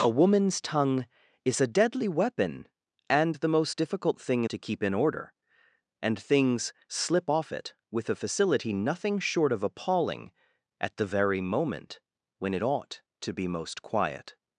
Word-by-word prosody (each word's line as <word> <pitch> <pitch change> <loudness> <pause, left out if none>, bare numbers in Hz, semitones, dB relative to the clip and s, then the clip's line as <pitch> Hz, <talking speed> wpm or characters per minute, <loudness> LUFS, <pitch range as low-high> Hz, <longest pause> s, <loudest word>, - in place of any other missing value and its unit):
A - - +6
woman's 190 - +5
tongue 135 -4 +1 0.4
is 130 +1 +2
a 135 - +5
deadly 225 - +3
weapon 185 - -1 0.4
and 160 +3 +4
the 160 +2 -1
most 160 -1 +2
difficult 165 +4 -1
thing 120 -3 0
to 110 - -6
keep 110 0 -6
in 100 -2 +1
order, - - 0 0.7
and 110 0 0
things 130 -1 +2 0.2
slip 175 +1 +1
off 155 +1 0
it - - -8 0.2
with 115 +1 -4
a - - 0
facility 185 - +1
nothing 170 - -1
short 165 -7 +2
of 115 - -1
appalling 175 - -1 0.5
at - - -4
the 110 - 0
very 100 -1 +1
moment 95 - -3 0.4
when 95 0 -2
it 90 - -2
ought - - -2 0.2
to - - -5
be 95 - -3
most 85 -3 -6
quiet. - - -3
135 Hz, 160 wpm, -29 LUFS, 105-175 Hz, 0.7 s, A